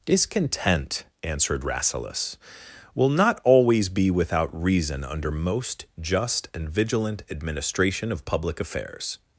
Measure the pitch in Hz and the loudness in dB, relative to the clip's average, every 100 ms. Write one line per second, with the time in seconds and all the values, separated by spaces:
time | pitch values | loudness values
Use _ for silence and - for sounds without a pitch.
0 | - 185 - 214 147 - 98 85 67 - | 2 2 2 0 -2 -2 0 0 -2 -10
1 | - _ 82 73 - 71 67 64 - 64 | -10 _ -8 -2 -2 -2 -4 -2 -2 -2
2 | 53 - - - - - - - - - | -8 -6 -8 -10 -20 -20 -20 -20 -10 0
3 | 135 151 214 226 127 131 123 113 95 98 | 2 4 2 4 6 8 8 4 2 2
4 | 95 90 85 82 82 82 90 92 78 69 | 2 2 2 0 -2 0 2 2 2 -4
5 | 65 78 76 76 85 113 123 - - - | -6 -4 -4 -2 -2 -2 -4 -10 -12 -12
6 | 80 92 123 - - - 78 82 113 117 | -2 0 0 -4 -6 -10 -4 0 0 0
7 | 107 107 - 76 80 73 - - 95 98 | -2 -6 -10 -8 -6 -4 -4 0 0 0
8 | 113 110 - 82 82 - - - 50 - | -4 -6 -4 -2 -2 -6 -6 -6 -8 -10
9 | - - _ | -10 -10 _